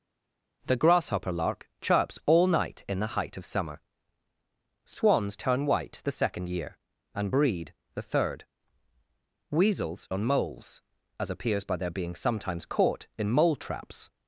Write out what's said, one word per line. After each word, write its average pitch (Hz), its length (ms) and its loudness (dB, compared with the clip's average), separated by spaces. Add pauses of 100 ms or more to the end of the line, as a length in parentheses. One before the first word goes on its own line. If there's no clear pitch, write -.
(680)
The 131 80 2
grasshopper 156 560 2
lark 87 380 -2 (120)
chirps - 440 2
all 170 220 6
night 131 400 -2
in 95 120 0
the 107 160 -2
height 92 200 -4
of 92 100 -8
summer. 80 360 -4 (1040)
Swans 117 500 2
turn 135 300 0
white 101 380 0
the 139 80 0
second 90 380 0
year, 87 280 -4 (380)
and 101 160 -2
breed 104 440 0 (220)
the 110 60 -4
third. 87 420 -4 (1080)
Weasels 143 580 0
on 98 160 -2
moles, 101 580 -2 (380)
as 95 100 -2
appears 101 340 -2
by 92 120 -2
their 87 140 -4
being 87 260 -4
sometimes 101 500 -2
caught - 420 -2 (100)
in 104 120 -2
mole 156 260 2
traps. - 540 -10 (180)